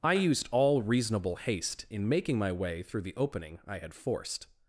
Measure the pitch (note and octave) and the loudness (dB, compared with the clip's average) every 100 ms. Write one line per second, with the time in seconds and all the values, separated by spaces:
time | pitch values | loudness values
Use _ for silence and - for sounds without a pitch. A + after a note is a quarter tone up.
0 | D#3 F#3+ F3+ C3+ - A#2+ C#3 C#3+ G#2 B2 | 4 4 4 2 2 4 6 4 4 2
1 | A2 G#2+ F#2 E2+ - F#2+ - - - G#2+ | 4 0 0 -2 -2 -2 -2 -8 -10 -4
2 | G2+ E3 F3 B2 G2 F2 F#2 E2+ F2+ A2+ | 0 0 2 0 0 0 -2 -4 -6 -6
3 | F#2 - C#3 F#2 D#2 E2 - F#2+ D#2+ - | -6 -4 -2 -4 -10 -14 -10 -10 -10 -8
4 | - G#2 - - - _ | -4 -4 -4 -10 -12 _